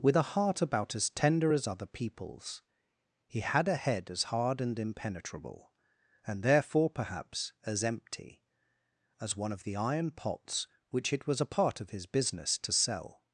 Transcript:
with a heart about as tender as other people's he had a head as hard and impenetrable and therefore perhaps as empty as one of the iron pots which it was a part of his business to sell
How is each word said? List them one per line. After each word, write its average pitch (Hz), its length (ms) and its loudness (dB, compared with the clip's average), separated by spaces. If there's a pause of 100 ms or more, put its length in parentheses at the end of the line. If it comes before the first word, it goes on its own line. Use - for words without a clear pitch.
with 135 120 8
a 165 180 4
heart 202 300 2
about 113 320 -2
as - 160 -2
tender 160 420 4
as 143 160 2
other 98 180 -6
people's - 760 -8 (680)
he 110 140 -4
had 160 260 2
a 185 80 2
head 104 340 -2
as - 220 -4
hard 123 300 0
and 117 180 -2
impenetrable 90 960 -8 (520)
and 101 160 -4
therefore 151 480 4
perhaps - 640 -6 (140)
as 107 180 0
empty - 580 -6 (800)
as 101 160 -4
one 104 160 -2
of 98 120 -8
the 101 120 -4
iron 147 360 0
pots - 560 -6 (220)
which 127 220 0
it 139 160 -2
was 143 140 0
a 143 40 2
part 165 360 0
of 101 80 -8
his 92 160 -8
business 110 540 0
to - 120 -4
sell - 520 -2 (100)